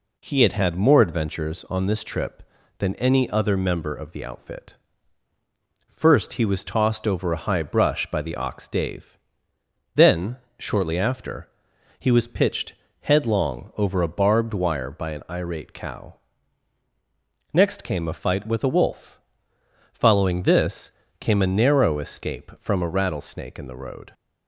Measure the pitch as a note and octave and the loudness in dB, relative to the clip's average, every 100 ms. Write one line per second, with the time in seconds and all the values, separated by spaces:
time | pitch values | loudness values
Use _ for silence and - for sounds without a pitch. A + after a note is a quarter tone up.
0 | _ _ - C#3 G#2+ F#2 F#2 E2+ A2 D3 | _ _ -4 2 4 4 0 2 4 6
1 | F#2+ E2 D#2 - D#2 D#2+ - F#2 F#2+ G#2+ | 6 2 -2 -2 -4 -6 -4 -2 0 -2
2 | - F#2 C#2+ - - _ _ _ F#2+ F#2+ | -4 -6 -6 -8 -20 _ _ _ -4 0
3 | B2+ C3 B2 G#2+ G#2 G2 F#2 F2 D#2 D2 | 2 2 2 0 2 2 2 0 -2 -6
4 | D2 D2+ A#1+ A#1 - - - _ _ _ | -8 -8 -10 -12 -12 -14 -14 _ _ _
5 | _ _ _ _ _ _ _ _ _ _ | _ _ _ _ _ _ _ _ _ _
6 | D#3+ B2 - - A2 G2 - A2+ G#2+ A2 | 4 4 2 -2 0 0 -2 0 2 0
7 | G#2+ F2+ F2+ D#2+ - F#2 D2+ A2+ F2 - | -4 -2 -2 -2 -2 -2 0 2 2 0
8 | - E2 D#2 - C2 - - F#2+ C#2+ G1+ | -4 -4 -4 -6 -6 -8 -6 -4 -4 -6
9 | - _ _ _ _ _ _ _ _ - | -16 _ _ _ _ _ _ _ _ 6
10 | D#3+ E2+ G2 B2+ _ _ - G#2+ E2 E2+ | 6 6 -2 -8 _ _ -2 0 0 0
11 | G#2+ C3 - G#1+ - _ _ _ _ _ | 0 -2 -8 -10 -14 _ _ _ _ _
12 | C3 A#2+ - - B2 - - - _ _ | 2 4 2 0 0 0 -10 -14 _ _
13 | - D3 A#2+ G#2 D2+ A#1+ F#2+ - G2+ F#2 | 2 2 2 0 0 -4 -10 -2 0 0
14 | E2 D#2+ G2+ A2+ A2+ G#2 F2 D2 B1+ D2 | -2 2 2 2 0 -2 -2 -2 -6 -6
15 | D#2+ D2+ - F2+ F2 D#2+ - - D2+ A1 | -6 -6 -8 -6 -4 -6 -8 -10 -10 -10
16 | - - _ _ _ _ _ _ _ _ | -16 -20 _ _ _ _ _ _ _ _
17 | _ _ _ _ _ D#3 G3+ - - F#2 | _ _ _ _ _ 2 2 2 -4 -2
18 | E2 - G2 F#2+ A2 A2+ C3+ D#3+ - - | -2 -2 -2 -2 -2 -2 0 0 0 -2
19 | - _ _ _ _ _ _ _ _ _ | -20 _ _ _ _ _ _ _ _ _
20 | A#2 G2+ F#2+ F2+ F#2+ E3+ E2+ - - _ | 4 4 2 2 2 2 2 -4 -16 _
21 | _ _ - G2+ F#2+ F#2+ B2+ D3 G2+ D2 | _ _ 0 2 2 2 2 4 2 0
22 | D2 - F2+ C2 - - - F#2+ E2+ F#2 | -6 -8 -8 -8 -14 -12 -2 0 0 0
23 | F#2+ D2+ - - B1+ - C2+ B1+ C2 G1+ | -2 -4 -8 -10 -10 -10 -12 -10 -10 -12
24 | G1+ _ _ _ | -16 _ _ _